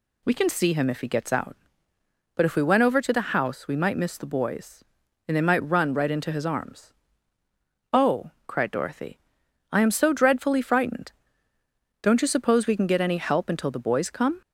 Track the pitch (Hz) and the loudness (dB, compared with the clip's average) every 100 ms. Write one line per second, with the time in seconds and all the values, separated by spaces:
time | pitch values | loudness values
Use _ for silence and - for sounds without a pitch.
0 | _ _ - 247 392 - 175 156 131 120 | _ _ -4 0 0 2 0 2 0 -2
1 | 123 117 - 127 - - _ _ _ _ | -2 -4 -2 -4 -4 -14 _ _ _ _
2 | _ _ _ - 165 - 147 202 247 262 | _ _ _ 0 0 2 2 4 4 2
3 | 262 240 - 185 131 139 - 143 185 - | 0 -2 0 -2 -2 -6 -6 -2 -2 -2
4 | 175 - 143 139 120 - - - _ _ | -6 -6 -6 -4 -4 -6 -14 -20 _ _
5 | _ _ - 156 165 180 147 175 156 135 | _ _ -4 0 2 0 2 0 2 0
6 | 147 151 156 156 160 147 - - - _ | -2 -2 -4 -4 -4 -4 -6 -18 -20 _
7 | _ _ _ _ _ _ _ _ _ 254 | _ _ _ _ _ _ _ _ _ 2
8 | 269 123 - _ - - 113 95 73 - | 2 0 -6 _ -8 -4 -2 -2 -6 -8
9 | - - _ _ _ _ _ 196 220 - | -14 -14 _ _ _ _ _ 2 2 2
10 | 302 277 262 262 277 269 - 247 254 - | 2 4 2 4 0 -2 0 0 0 -6
11 | - _ _ _ _ _ _ _ _ _ | -14 _ _ _ _ _ _ _ _ _
12 | 208 233 285 277 - 233 226 208 190 180 | 2 2 2 0 2 2 2 0 2 2
13 | 180 175 - 151 - 170 143 127 113 123 | 0 -2 0 0 0 -4 -4 -4 0 0
14 | 160 - 247 359 _ | -2 -2 -2 -2 _